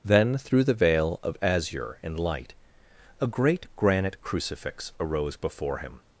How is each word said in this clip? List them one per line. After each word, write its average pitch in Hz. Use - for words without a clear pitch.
Then 107
through 131
the 131
veil 82
of 85
azure 80
and 82
light 82
a 139
great 135
granite 95
crucifix -
arose 76
before 71
him. 64